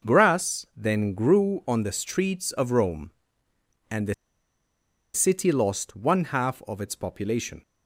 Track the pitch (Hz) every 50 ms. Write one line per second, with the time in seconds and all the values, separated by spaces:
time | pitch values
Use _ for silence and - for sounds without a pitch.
0 | - 110 120 180 220 190 165 185 - - - - - _ _ - 104 107 110 107
1 | 104 101 95 107 110 131 190 104 101 98 98 90 _ - 117 113 107 98 92 -
2 | - - - - 190 190 190 185 - - - - 131 123 123 123 104 90 82 78
3 | 76 78 _ _ _ _ _ _ _ _ _ _ _ _ _ _ _ _ 113 110
4 | 104 98 101 _ _ _ _ _ _ _ _ _ _ _ _ _ _ _ _ _
5 | _ _ - - - 185 185 185 - 180 151 131 107 98 98 - - - - 95
6 | 104 143 185 190 165 - - 131 123 131 - - - - 107 95 104 - - _
7 | - 92 - - 101 101 113 120 - - - - _ _ _ _ _